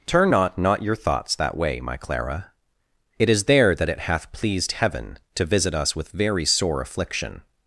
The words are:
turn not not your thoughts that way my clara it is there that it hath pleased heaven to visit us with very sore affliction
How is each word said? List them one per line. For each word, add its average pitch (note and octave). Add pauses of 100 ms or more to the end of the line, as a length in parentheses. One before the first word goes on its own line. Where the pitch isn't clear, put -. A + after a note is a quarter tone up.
turn F#3
not F#2+
not F#2
your G#2+
thoughts -
that D2
way C#2+
my B1
clara C2 (680)
it A2
is G#2
there B2
that D#2+
it -
hath -
pleased G2
heaven A#1 (160)
to F2+
visit F2
us D2+
with D#2+
very G2
sore D2+
affliction - (240)